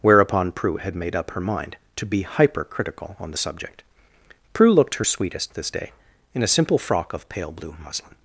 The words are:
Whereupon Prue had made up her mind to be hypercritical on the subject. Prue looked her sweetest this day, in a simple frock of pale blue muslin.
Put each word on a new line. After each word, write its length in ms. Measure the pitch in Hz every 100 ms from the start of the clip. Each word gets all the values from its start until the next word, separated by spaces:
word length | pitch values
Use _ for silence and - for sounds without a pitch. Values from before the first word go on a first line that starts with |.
Whereupon 500 | 107 104 98 98 90
Prue 260 | - 101 80
had 180 | 98
made 200 | 90 85
up 160 | 87 -
her 100 | 92
mind 360 | 92 95 73 - _
to 100 | -
be 180 | 104 101
hypercritical 920 | - - 104 - 73 - 98 - 78 -
on 120 | 85
the 60 | 78
subject. 460 | 80 80 - - _ _ _ _ _ - _
Prue 200 | - 233
looked 220 | 185 131 -
her 100 |
sweetest 500 | 107 - 92 80 -
this 160 | - -
day, 240 | - 82 _ _ _ _
in 80 | -
a 60 | 113
simple 300 | - 160 160
frock 360 | - 90 80
of 140 | 82 -
pale 240 | - 80
blue 220 | 80 78 78
muslin. 280 | 73 - - -